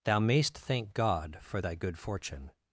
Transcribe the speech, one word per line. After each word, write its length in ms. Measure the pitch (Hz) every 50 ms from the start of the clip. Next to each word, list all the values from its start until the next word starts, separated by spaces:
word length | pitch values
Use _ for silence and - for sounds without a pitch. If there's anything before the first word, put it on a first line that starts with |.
| _
Thou 160 | - 107 107
mayst 380 | 110 113 123 151 147 - -
thank 360 | - - - 131 123 113 104 -
God 440 | - 113 110 92 82 78 80 76 -
for 200 | - - - 101
thy 160 | 87 87 85
good 240 | 82 - 92 85 85
fortune!" 520 | - - 101 95 - - - 69 69 76 _ _ _ _